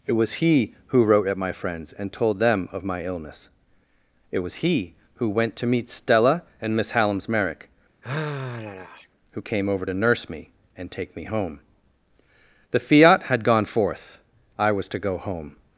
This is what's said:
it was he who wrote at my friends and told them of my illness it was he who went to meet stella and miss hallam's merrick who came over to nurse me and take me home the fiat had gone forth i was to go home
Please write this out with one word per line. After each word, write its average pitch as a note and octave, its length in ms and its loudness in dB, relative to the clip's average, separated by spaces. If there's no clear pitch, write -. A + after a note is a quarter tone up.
it B2 80 -2
was A2 200 2
he D#3 400 2
who B2+ 160 4
wrote G#2 240 4
at G2 100 0
my F#2 140 -2
friends E2+ 420 -8
and G2 180 -8
told G#2+ 280 -2
them G#2 320 2
of F#2 120 -10
my F2+ 220 -6
illness E2 440 -10
it G2+ 80 -2
was F2+ 160 -6
he D3+ 420 -2
who A#2 140 -2
went A2+ 280 0
to B2 100 -4
meet A#2+ 220 0
stella B2 540 2
and A2 160 -2
miss A2 160 -2
hallam's G#2 360 0
merrick G2+ 420 -4
who A2+ 100 -8
came G2+ 280 -2
over F#2+ 160 -2
to F#2 100 -4
nurse A2 360 0
me D#2 220 -12
and F2+ 140 -12
take - 260 -10
me E2 80 -10
home E2+ 360 -6
the B2+ 80 0
fiat D#3+ 460 6
had A#2 200 -2
gone A2 200 4
forth - 540 -4
i G#2+ 140 2
was G2 160 -4
to G#2+ 100 -6
go F#2 200 -4
home D#2+ 380 -8